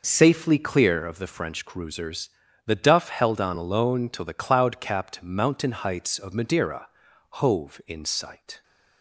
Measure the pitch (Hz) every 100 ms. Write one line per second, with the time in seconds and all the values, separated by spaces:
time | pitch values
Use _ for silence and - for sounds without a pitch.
0 | - - 160 165 - 147 - 143 107 85
1 | 85 85 95 - 82 82 - 92 82 82
2 | 82 82 - _ _ _ - 110 143 170
3 | - - 117 107 92 87 87 104 120 127
4 | 120 - 85 - - 127 127 - - 98
5 | - - 87 95 131 135 135 113 101 90
6 | - - 98 98 120 165 87 69 - _
7 | _ _ _ - 139 95 71 - - 82
8 | 78 - - - - - _ _ _ _